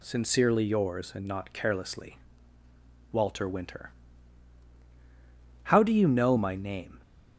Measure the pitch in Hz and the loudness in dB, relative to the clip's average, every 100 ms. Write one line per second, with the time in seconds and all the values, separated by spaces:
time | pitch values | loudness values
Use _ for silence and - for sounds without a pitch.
0 | - 120 110 - 123 113 107 107 98 90 | -4 -4 0 2 4 2 2 0 -2 -4
1 | - - 98 98 - - 110 95 90 - | -10 -10 -8 -8 -8 -4 -2 -2 -6 -12
2 | - - - - - - - - - - | -14 -20 -20 -20 -20 -20 -20 -20 -20 -20
3 | - 113 101 - 95 92 90 - - - | -6 -2 -2 -2 -6 -6 -10 -14 -18 -20
4 | - - - - - - - - - - | -20 -20 -20 -20 -20 -20 -20 -20 -20 -20
5 | - - - - - - - 185 220 214 | -20 -20 -20 -20 -20 -20 4 4 6 4
6 | 180 123 123 123 95 95 101 98 - - | 4 4 4 2 0 -4 -6 -8 -10 -20
7 | - - - | -20 -20 -20